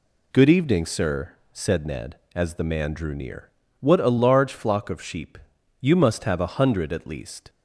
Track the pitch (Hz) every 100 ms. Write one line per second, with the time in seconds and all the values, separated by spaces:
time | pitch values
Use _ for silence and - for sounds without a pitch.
0 | _ _ _ 127 135 180 156 90 82 -
1 | 82 69 71 _ _ - - 87 76 65
2 | 62 - _ 87 85 80 80 80 76 76
3 | 78 71 65 - _ _ _ _ 135 180
4 | 123 120 123 135 135 - 113 101 - 85
5 | - 87 71 - - _ _ _ 127 180
6 | 131 - - 87 87 - 135 98 76 80
7 | - 73 52 - - _